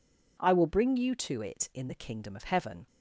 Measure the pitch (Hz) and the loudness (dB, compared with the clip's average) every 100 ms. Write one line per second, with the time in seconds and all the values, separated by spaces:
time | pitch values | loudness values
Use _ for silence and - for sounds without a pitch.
0 | _ _ _ _ 185 185 165 190 247 254 | _ _ _ _ 4 6 6 4 2 2
1 | 247 247 - 123 101 - - - 127 123 | 0 -4 -4 -6 -6 -8 -10 -8 -8 -10
2 | - 113 104 95 - 180 107 87 - _ | -8 -8 -8 -12 -2 -2 -2 -14 -18 _